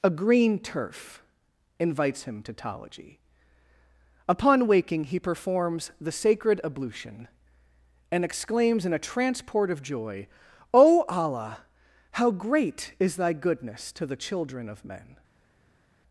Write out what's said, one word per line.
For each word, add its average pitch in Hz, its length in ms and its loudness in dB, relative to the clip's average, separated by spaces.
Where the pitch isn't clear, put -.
A 196 60 6
green 214 480 4
turf - 640 -8
invites 147 440 -2
him 107 220 -12
to 117 80 -12
tology; - 640 -12
upon 254 360 4
waking 175 380 4
he 147 160 -4
performs 170 720 -2
the 156 120 -6
sacred 214 520 2
ablution, 117 640 -10
and 175 120 0
exclaims 226 640 0
in 175 80 0
a 151 60 0
transport 247 720 -2
of 147 100 -4
joy: 110 460 -8
"O 311 380 8
Allah! 131 540 -4
how 240 180 2
great 208 720 -2
is 185 160 2
thy 170 180 -2
goodness 143 600 -4
to 165 120 -8
the - 100 -6
children 131 540 -8
of 104 160 -16
men!" 120 320 -16